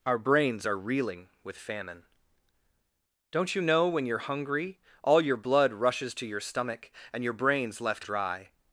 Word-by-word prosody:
Our 125 -1 +2
brains 130 -2 +3
are 100 - 0
reeling 100 -4 -3
with - - -11
famine. 90 -5 -9 1.3
Don't 175 +3 0
you 195 - 0
know 165 0 +5
when 155 -7 -1
you're 120 - 0
hungry 145 +7 -4 0.2
all 155 +4 +7
your 140 -5 +1
blood 135 +2 +4
rushes 125 +3 0
to 125 - -6
your 105 -3 -5
stomach 120 +1 -5 0.2
and 115 +2 -5
your 120 0 -1
brain's 130 -2 +1
left 110 -2 -3
dry 95 -2 -4
125 Hz, 165 wpm, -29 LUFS, 105-145 Hz, 1.3 s, all